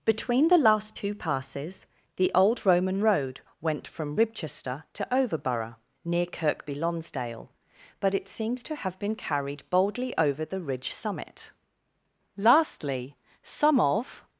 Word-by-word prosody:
Between 245 +6 +3
the 360 +1 +7
last 215 -6 +4
two 200 0 -3
passes 145 0 -4 0.3
the 185 - +3
old 195 +6 +4
Roman 185 +1 +3
road 145 -12 +2 0.2
went 155 -2 -2
from 150 -2 -6
Ribchester 160 - -1
to - - -4
Overborough, 135 - 0 0.3
near 170 +1 +1
Kirkby 155 -4 -2
Lonsdale, 145 -7 -4 0.5
but 195 0 +2
it 195 0 -2
seems 230 +4 -2
to 310 - -4
have 190 -8 -5
been 210 +2 -2
carried 145 -5 -4
boldly 205 +8 +1
over 155 -1 +2
the 190 +4 -5
ridge 135 -6 -3
summit. - - -5 0.8
Lastly, 150 - +3 0.3
some 295 -3 +4
of 215 - 0
180 Hz, 135 wpm, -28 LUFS, 145-215 Hz, 0.8 s, the